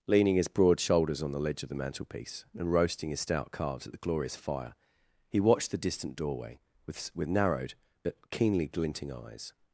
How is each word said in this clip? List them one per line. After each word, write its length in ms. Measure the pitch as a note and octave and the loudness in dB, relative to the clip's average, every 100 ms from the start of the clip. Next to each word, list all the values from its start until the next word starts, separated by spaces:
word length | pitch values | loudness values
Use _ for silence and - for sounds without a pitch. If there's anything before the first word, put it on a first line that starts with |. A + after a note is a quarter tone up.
| - | 4
Leaning 280 | G#2 G2+ | 6 6
his 120 | F#2 E2+ | 4 2
broad 320 | - F#2 E2+ | 6 6 6
shoulders 420 | - F2 D#2 C#2+ | 4 4 4 -2
on 100 | D2+ | -4
the 80 | C#2+ | -2
ledge 220 | D2+ C#2+ | -2 -4
of 80 | C2 | -6
the 60 | |
mantelpiece, 680 | C#2 C2+ - - - - - - - | -6 -6 -8 -10 -10 -10 -14 -16 -6
and 160 | E2+ | 2
roasting 380 | E2+ E2+ - D#2 | 2 2 0 -6
his 100 | C#2+ | -6
stout 320 | - D#2+ - | -2 -2 -4
calves 340 | - D2+ B1+ | -4 -4 -4
at 100 | - | -10
the 40 | - | -8
glorious 400 | F2 D#2+ C2 - | -2 -2 -2 -6
fire, 380 | - C#2+ A#1+ - _ _ _ _ _ | -6 -6 -8 -16 _ _ _ _ _
he 100 | G#2 | 2
watched 300 | G#2 A#2+ - | 4 4 2
the 60 | F#2+ | -4
distant 360 | F#2 - C#2+ | -4 -4 -10
doorway 440 | C2 D2+ B1+ A1+ A#1 _ _ | -4 -4 -4 -10 -16 _ _
with 260 | - - - | -14 -12 -10
with 140 | E2 D#2 | -6 0
narrowed 440 | G2 G2 C#2 C2 - _ _ | 2 2 0 -4 -12 _ _
but 120 | - - _ | -8 -8 _
keenly 380 | - A2+ F#2+ D2+ | 0 2 2 0
glinting 440 | F2 D#2+ D2 C#2+ | -2 -2 -4 -8
eyes. 440 | B1 A1+ A1 - _ _ | -10 -12 -14 -16 _ _